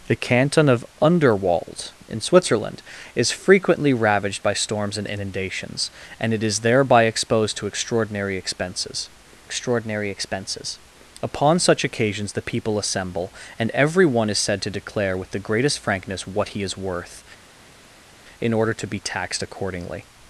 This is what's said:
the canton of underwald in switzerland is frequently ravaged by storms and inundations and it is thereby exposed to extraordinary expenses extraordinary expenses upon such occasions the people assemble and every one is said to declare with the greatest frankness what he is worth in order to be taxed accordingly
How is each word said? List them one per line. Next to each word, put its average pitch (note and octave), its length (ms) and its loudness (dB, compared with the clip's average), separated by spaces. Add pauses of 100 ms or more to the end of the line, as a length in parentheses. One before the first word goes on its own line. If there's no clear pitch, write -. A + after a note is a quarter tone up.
the B2 80 4
canton C#3+ 520 4
of A#2+ 180 4 (160)
underwald A2+ 880 2 (180)
in A2+ 100 -6
switzerland G#2 640 2 (320)
is A#2+ 160 0
frequently F3+ 640 4
ravaged G#2 500 2
by G#2 120 0
storms G#2 440 -4
and G#2 100 -6
inundations G2 840 -6 (280)
and A2+ 140 0
it G#2+ 100 0
is G#2+ 180 0
thereby A#2+ 440 6
exposed A2+ 520 0
to G#2+ 100 -6
extraordinary G2+ 720 -2
expenses - 720 -8 (340)
extraordinary A2 680 -2
expenses - 680 -8 (440)
upon D3 380 2
such - 240 4
occasions G#2 500 -2
the - 80 -4
people G#2+ 380 -2
assemble F#2 540 -4 (240)
and A2+ 160 -2
every D#3+ 320 4
one A#2 240 2
is G2+ 80 -2
said G2+ 240 0
to G#2+ 80 -6
declare G2 480 -2
with F#2 140 -8
the G2+ 80 -4
greatest A2+ 400 0
frankness G2+ 480 -4
what G2 220 -2
he G#2 120 -6
is F#2+ 160 -6
worth F#2 440 -8 (1200)
in A#2 140 0
order A2 200 0
to G#2+ 140 -8
be G2+ 120 -6
taxed - 420 -6
accordingly F#2 640 -8 (240)